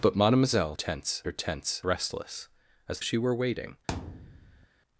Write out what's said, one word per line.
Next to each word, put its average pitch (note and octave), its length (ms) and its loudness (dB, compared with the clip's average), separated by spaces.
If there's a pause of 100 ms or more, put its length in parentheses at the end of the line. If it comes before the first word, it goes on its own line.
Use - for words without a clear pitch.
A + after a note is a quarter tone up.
But G2+ 140 4
Mademoiselle G#2 600 4
tense - 520 -6
her E2+ 80 -2
tense - 520 -6
restless, - 640 -4 (400)
as - 140 -4
she - 200 0
were B2 160 2
waiting. B2 420 -4 (1200)